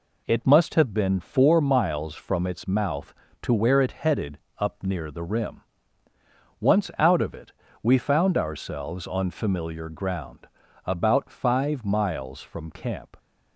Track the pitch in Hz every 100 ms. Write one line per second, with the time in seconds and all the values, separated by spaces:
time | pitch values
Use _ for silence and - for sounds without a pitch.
0 | _ _ - 120 - 147 - - 135 101
1 | 95 98 - - 139 165 143 131 92 73
2 | 78 - - 92 90 90 - 101 98 73
3 | - _ _ _ - 110 117 139 131 -
4 | - 139 73 76 _ _ 104 _ 95 92
5 | 78 76 85 110 87 - _ _ _ _
6 | _ _ _ _ _ _ 113 190 - -
7 | 160 175 98 - - _ _ _ 117 127
8 | - 147 190 143 80 78 - 76 71 90
9 | - 92 92 - 107 92 82 80 80 80
10 | 95 87 64 - - _ _ _ - 90
11 | 107 127 - - 127 127 143 143 101 104
12 | 98 76 65 67 - 82 80 - 127 82
13 | 57 - _ _ _